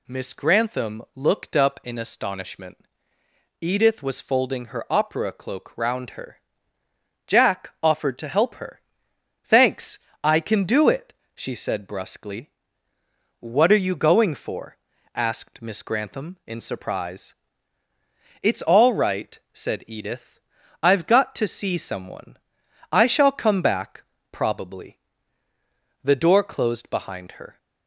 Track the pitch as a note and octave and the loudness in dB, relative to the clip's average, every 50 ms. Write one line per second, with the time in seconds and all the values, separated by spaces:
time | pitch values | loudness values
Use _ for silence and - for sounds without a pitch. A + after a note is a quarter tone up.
0 | _ - B2+ C3 B2+ - - - - D3+ F3+ G#3+ A3+ G#3+ - C3+ A#2 G#2+ G#2+ A2 | _ -8 -8 -8 -6 -8 -10 -4 0 2 4 4 2 0 -2 -4 -4 -4 -6 -10
1 | A2 _ _ C3+ C3+ D3+ G3+ - - - - D3+ C#3 C#3 - - _ B2 A#2+ A#2 | -14 _ _ 0 0 0 0 0 -4 -2 2 2 2 2 0 -4 _ -10 -8 -6
2 | A#2 - - - - G2+ G2 F#2+ F#2 - - - F#2+ F#2 - _ _ _ _ _ | -6 -6 -6 -6 -6 -6 -6 -6 -8 -10 -10 -12 -14 -16 -16 _ _ _ _ _
3 | _ _ _ _ _ _ _ _ _ _ _ _ E3 E3+ F#3+ G3+ G#3+ A3 A3 - | _ _ _ _ _ _ _ _ _ _ _ _ -4 -2 0 4 4 2 2 2
4 | C#3+ C3+ C3 - - - C3+ C3 C3 B2+ C3 B2+ A#2+ A2 - D#2+ - _ D#3 G3 | -6 -4 -4 -4 -4 -2 -2 -2 -2 -2 -6 -8 -8 -8 -10 -10 -6 _ -2 -2
5 | G#3+ - - C3+ A2 G2 - - - A2+ G2+ F#2+ _ - _ - A#2 A#2+ B2+ B2+ | -2 -2 -4 -4 -4 -4 -6 -8 -10 -8 -8 -8 _ -14 _ -4 -2 -2 -2 -4
6 | B2+ A#2+ - - - - - _ _ _ _ _ _ _ _ _ _ _ _ _ | -8 -10 -12 -14 -14 -14 -18 _ _ _ _ _ _ _ _ _ _ _ _ _
7 | _ _ _ _ _ - F#3+ A3+ C4 G#3+ F#3 - - - _ _ - D#3+ D#3 - | _ _ _ _ _ 2 2 4 4 4 0 -2 -10 -20 _ _ 0 0 0 2
8 | - C#3 B2 - D#3 C#3 B2+ G3 A#3+ A#3+ - - - - - _ _ _ _ _ | -2 -4 -4 -4 -10 -2 0 0 0 0 -4 -14 -14 -14 -14 _ _ _ _ _
9 | _ _ _ _ _ _ _ _ _ _ A3 A#3+ C4 G3+ A#2+ - - - - - | _ _ _ _ _ _ _ _ _ _ 6 6 6 4 2 -2 -4 -4 -4 -6
10 | _ _ _ _ - D3+ D#3 E3 - - A3 G3+ G3 E3 A3+ C#4+ D#4 B3+ B2+ D#2 | _ _ _ _ 0 2 2 2 2 0 0 0 2 2 4 4 6 4 4 2
11 | - _ _ _ _ _ _ - - C3+ B2 - - C3 A2+ G#2 G2+ - G#2 F#2+ | -4 _ _ _ _ _ _ -8 -8 -6 -4 -4 -2 -2 -2 -4 -6 -8 -8 -6
12 | F#2 - - - - G#2 G2 A2 C#3+ _ _ _ _ _ _ _ _ _ _ _ | -6 -6 -8 -10 -8 -10 -10 -10 -10 _ _ _ _ _ _ _ _ _ _ _
13 | _ _ _ _ _ _ _ _ - A#2 A#2 C3+ D#3+ F3+ G#3 G#3 F#3 F#3 F3+ C#3 | _ _ _ _ _ _ _ _ -14 -4 2 2 4 6 4 4 2 -2 -2 0
14 | D#3 D3+ F3 A3 A3+ F3+ C#3+ - - - F#2+ F2+ - - _ _ _ _ _ _ | 2 4 4 4 2 0 -2 -6 -8 -10 -10 -10 -10 -14 _ _ _ _ _ _
15 | _ _ _ B2 A#2+ A2+ G#2+ - - _ _ - A#2 A2+ G#2 - - - A2+ G#2+ | _ _ _ -4 -4 -4 -4 -6 -10 _ _ -12 -12 -8 -8 -8 -6 -6 -6 -6
16 | G#2+ G#2 - C#3 C#3+ E3+ F#3 _ _ - A2+ A#2 - - B2+ - - A2+ G2+ F#2 | -6 -8 -10 -12 -12 -12 -14 _ _ -12 -10 -8 -6 -6 -8 -6 -6 -6 -6 -4
17 | F2+ F2 F#2 G2 - - - _ _ _ _ _ _ _ _ _ _ _ _ _ | -6 -8 -8 -10 -12 -12 -14 _ _ _ _ _ _ _ _ _ _ _ _ _
18 | _ _ _ _ _ _ _ _ - G#3+ - - - D#3+ F3 G#3 A#3+ B3+ G#3+ D#3+ | _ _ _ _ _ _ _ _ -2 -2 -2 0 2 4 6 6 6 6 4 2
19 | B2 G#2 G2 G2+ - _ - _ _ _ _ - - C3 A2 G#2 - - A2+ G#2+ | 0 0 0 -2 -6 _ -18 _ _ _ _ -6 -4 -4 -4 -6 -8 -12 -12 -8
20 | G2 G2+ A#2+ B2+ _ _ _ _ _ _ _ _ _ _ _ _ - F3 G3 F#3 | -6 -8 -8 -8 _ _ _ _ _ _ _ _ _ _ _ _ 4 4 4 2
21 | D#3+ - A3+ B3+ C4+ - _ - A3 F#3 - - - F#3+ F3+ E3 - - - F#2+ | 2 4 4 4 4 2 _ -4 -2 -2 0 -2 -2 -2 -2 -2 -2 -4 -4 -6
22 | F#2 F#2 G2 F#2+ - - - _ _ _ _ _ _ _ _ _ - _ - F3+ | -8 -10 -14 -14 -16 -20 -20 _ _ _ _ _ _ _ _ _ -10 _ 2 4
23 | A3+ B3+ - - C#4+ C#4 C4+ - - A3 G3+ F#3+ D3+ B2+ G2+ F#2 G2 _ _ - | 4 4 4 4 4 4 4 2 0 0 0 2 2 0 0 0 -6 _ _ -20
24 | _ _ _ _ _ _ - - C3 A2 G#2+ G2+ G2 F2+ F#2+ F#2 F#2 F#2+ _ _ | _ _ _ _ _ _ -6 -2 -2 -2 -2 -4 -8 -10 -10 -14 -14 -14 _ _
25 | _ _ _ _ _ _ _ _ _ _ _ _ _ _ _ _ _ _ _ _ | _ _ _ _ _ _ _ _ _ _ _ _ _ _ _ _ _ _ _ _
26 | _ C3 C#3+ B2 E3 E3+ F#3 G3+ G3 - - - B2+ A#2 A#2+ A2+ - _ - G#2+ | _ 0 2 4 4 4 4 4 2 0 -4 -2 -2 0 -2 -4 -6 _ -6 -6
27 | - - F#2+ F#2 F#2 F2 - - - - _ _ _ _ _ _ _ | -6 -8 -12 -12 -12 -16 -16 -16 -18 -18 _ _ _ _ _ _ _